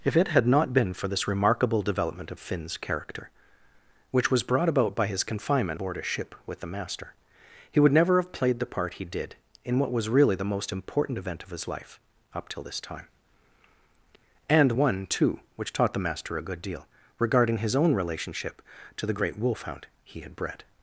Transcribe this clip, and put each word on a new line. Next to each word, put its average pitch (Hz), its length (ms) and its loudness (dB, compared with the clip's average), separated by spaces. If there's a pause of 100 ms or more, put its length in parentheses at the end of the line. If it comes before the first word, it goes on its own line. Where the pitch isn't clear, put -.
If 139 140 2
it 180 120 4
had 135 180 4
not 131 260 4
been 113 200 2
for - 140 -4
this 95 200 -2
remarkable 107 560 4
development 90 480 -2
of 87 80 -10
Finn's 82 380 -6
character - 520 -8 (800)
which - 220 2
was 123 120 4
brought 143 240 2
about 127 260 2
by 104 140 0
his 95 160 -2
confinement 107 560 -2
board 90 240 -4
a - 40 -8
ship - 340 -6 (100)
with 87 140 -8
the - 80 -8
Master, 90 460 -8 (580)
he 147 80 4
would 147 120 6
never 175 260 4
have 175 140 -2
played 123 280 0
the 123 60 0
part 90 280 -4
he - 100 -8
did 87 300 -6 (300)
in 127 160 0
what 139 120 0
was 113 160 0
really 120 280 6
the 92 80 -4
most 101 280 -4
important 117 460 -2
event 87 240 -6
of - 80 -18
his 85 160 -8
life - 340 -8 (320)
up - 160 -8
till - 140 -10
this 73 180 -10
time; 78 260 -12 (1400)
and 147 260 6
one, 113 340 0
too, - 340 0 (160)
which - 160 -6
taught 120 220 2
the 95 100 -2
Master 82 320 -4
a 78 60 -4
good 85 180 -6
deal, 85 260 -8 (320)
regarding 117 400 2
his 113 180 0
own 151 180 4
relationship 87 680 -4 (360)
to 107 100 -4
the 104 100 -2
great 95 220 -2
Wolfhound 107 480 -4 (160)
he - 180 -14
had 76 160 -16
bred. - 280 -6 (180)